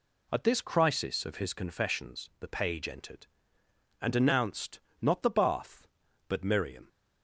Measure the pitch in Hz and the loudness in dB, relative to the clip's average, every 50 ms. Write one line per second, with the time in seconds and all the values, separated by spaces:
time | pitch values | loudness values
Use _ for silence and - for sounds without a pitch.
0 | _ _ _ _ _ _ - - _ 226 254 - - - - 170 160 156 - - | _ _ _ _ _ _ -4 2 _ 2 2 2 -4 0 2 4 4 4 2 0
1 | - 67 - - - - - - 98 92 - - 98 87 - - 110 98 - - | -6 -4 -6 -6 -6 -8 -6 -6 -6 -6 -4 -6 -6 -6 -2 -2 -2 -2 -2 -6
2 | 65 62 62 - - - _ _ - - - - 104 90 85 80 67 73 67 71 | -6 -10 -12 -14 -14 -16 _ _ -12 -10 -4 -2 -2 -2 -2 -4 -6 -8 -10 -10
3 | - - - - - _ _ _ _ _ _ _ _ _ _ _ _ _ _ _ | -14 -16 -16 -18 -18 _ _ _ _ _ _ _ _ _ _ _ _ _ _ _
4 | - 123 117 123 127 139 135 131 117 104 - - - - - - _ _ _ _ | -4 0 2 4 4 6 4 4 0 -2 -4 -8 -10 -10 -12 -18 _ _ _ _
5 | - 135 180 - - 233 208 220 190 120 76 62 - - - - - _ _ _ | 0 0 0 2 0 2 4 4 4 4 2 0 -6 -12 -20 -20 -20 _ _ _
6 | _ _ _ _ _ _ 95 92 90 98 107 104 85 69 65 62 - _ _ _ | _ _ _ _ _ _ -4 -2 2 2 2 2 2 0 -6 -14 -20 _ _ _
7 | _ _ _ _ | _ _ _ _